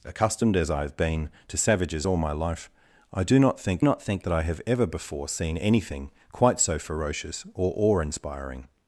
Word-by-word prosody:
Accustomed 110 -2 +1
as 80 -4 +1
I 70 - -1
have 75 -1 -7
been 80 -1 -1 0.2
to - - -9
savages 80 +3 +2
all 95 -1 +2
my 80 -3 -1
life, 80 +2 -5 0.4
I 95 - -2
do 130 +8 +5
not 135 -1 +5
think 95 +6 -2
not 145 -1 +3
think 100 -3 -4
that 85 - -2
I 80 -1 +1
have 85 -1 -4
ever 120 0 +2
before 70 -2 -8
seen 80 0 -3
anything 85 -10 0 0.2
quite - - +4
so - - +4
ferocious 75 -1 -6
or 90 0 -1
awe 105 -2 +3
inspiring. 70 -4 -7
85 Hz, 195 wpm, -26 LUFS, 75-105 Hz, 0.4 s, do